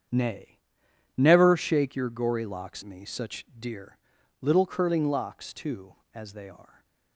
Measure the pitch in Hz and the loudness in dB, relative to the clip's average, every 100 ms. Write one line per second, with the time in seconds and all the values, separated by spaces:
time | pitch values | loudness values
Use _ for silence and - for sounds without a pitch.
0 | _ 123 120 98 - _ _ _ _ _ | _ -2 -2 -6 -16 _ _ _ _ _
1 | _ - 143 175 180 175 - 151 139 135 | _ 2 8 8 8 4 2 0 0 -4
2 | 123 117 120 117 110 92 92 - 101 92 | -6 -4 -2 -2 -6 -8 -10 -14 -16 -16
3 | 104 - 113 - - 120 117 104 98 _ | -12 -10 -8 -10 -16 -12 -10 -10 -14 _
4 | _ _ _ _ 131 175 185 - 175 165 | _ _ _ _ 2 2 2 -2 -2 0
5 | 151 139 104 - - - 156 107 95 _ | 0 -2 -6 -12 -18 -10 -8 -8 -12 _
6 | _ 117 107 101 98 - - _ _ _ | _ -14 -14 -14 -16 -18 -20 _ _ _
7 | _ | _